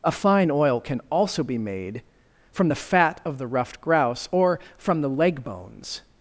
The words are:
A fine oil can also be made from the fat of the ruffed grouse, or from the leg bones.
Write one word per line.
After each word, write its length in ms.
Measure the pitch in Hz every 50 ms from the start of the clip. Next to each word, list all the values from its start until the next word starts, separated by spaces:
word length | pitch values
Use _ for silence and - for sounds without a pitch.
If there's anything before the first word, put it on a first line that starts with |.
| -
A 80 | 160
fine 380 | - - - 196 196 196 185 160
oil 320 | 143 147 151 143 123 117
can 220 | - - 135 120 - -
also 320 | 151 170 208 185 - -
be 160 | 143 131 127 117
made 440 | 110 104 98 95 92 92 107 120 - _ _ _ _ _ _ _ _ _
from 180 | _ - 190
the 80 | 160 143
fat 440 | - - - 196 180 170 156 - - -
of 140 | 170 143 131
the 80 | 135
ruffed 340 | 117 127 127 123 - - -
grouse, 480 | - 160 165 156 139 120 123 - - -
or 280 | - 185 185 180 175 135 - - -
from 240 | - - 202 175 160
the 80 | 147 139
leg 340 | 135 139 165 180 165 135 120
bones. 600 | 123 98 90 90 107 107 98 - - - - _ _ _ _